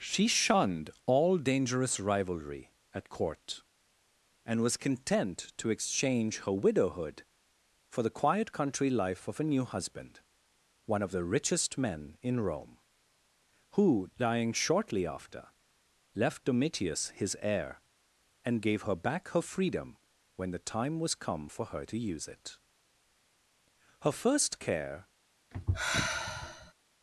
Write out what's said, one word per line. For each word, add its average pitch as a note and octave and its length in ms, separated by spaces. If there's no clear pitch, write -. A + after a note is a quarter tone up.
She - 220
shunned G2+ 640
all D#3+ 320
dangerous C3 600
rivalry F2+ 720
at - 180
court, - 520
and A2+ 160
was A#2 160
content C#3 840
to - 120
exchange A2+ 680
her G2+ 140
widowhood G2 680
for - 140
the A2+ 140
quiet F3+ 360
country C#3 380
life F#2+ 380
of G#2+ 120
a D#3 100
new C3+ 140
husband, F2 580
one G2+ 160
of F2+ 80
the F2+ 120
richest C3 540
men E2 460
in B2 160
Rome, C#2 400
who, C3 400
dying A#2 360
shortly D#3 520
after, C2+ 440
left B2 300
Domitius B2 680
his - 280
heir, F#2 400
and A#2+ 200
gave G#2+ 180
her G2+ 140
back B2+ 340
her F3 120
freedom B2+ 560
when F#2 140
the F2 160
time C#3 340
was D#3+ 140
come D#2 340
for G#2+ 200
her D2 220
to A2 120
use F#2 300
it. - 300
Her D#3 100
first - 480
care D#2 480